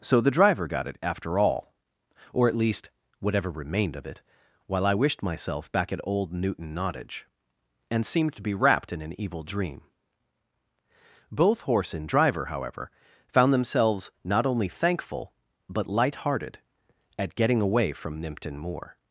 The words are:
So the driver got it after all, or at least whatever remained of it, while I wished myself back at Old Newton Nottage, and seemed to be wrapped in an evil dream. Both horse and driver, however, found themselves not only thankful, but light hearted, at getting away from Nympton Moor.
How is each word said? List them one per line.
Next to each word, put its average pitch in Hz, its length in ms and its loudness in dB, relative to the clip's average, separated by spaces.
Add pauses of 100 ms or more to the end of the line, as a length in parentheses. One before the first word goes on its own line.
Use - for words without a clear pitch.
So - 180 4
the 123 120 4
driver 139 360 4
got 67 200 -4
it - 140 -10
after 85 360 -2
all, 92 380 0 (580)
or 123 160 4
at 90 60 -2
least 113 340 0 (300)
whatever 92 320 0
remained 78 440 -2
of 71 120 -10
it, - 140 -12 (440)
while 95 200 0
I 101 100 4
wished 135 260 0
myself 80 500 -4
back 92 220 -2
at 90 100 -4
Old 98 300 -2
Newton 90 400 -4
Nottage, 85 520 -6 (680)
and 113 120 0
seemed 156 300 0
to - 80 -16
be 101 140 -2
wrapped 113 360 2
in 82 100 -6
an 78 200 -8
evil 85 220 -6
dream. 87 400 -6 (1500)
Both 180 300 2
horse 110 320 0
and 78 160 -6
driver, 127 360 2
however, 65 440 -8 (380)
found 131 260 6
themselves 113 580 2 (120)
not 101 220 2
only 120 240 0
thankful, 170 640 -4 (340)
but 98 200 -2
light 120 280 0
hearted, - 440 -4 (580)
at 85 180 -4
getting 117 240 4
away 101 320 2
from 78 300 -8
Nympton 76 360 -8
Moor. 78 400 -10 (140)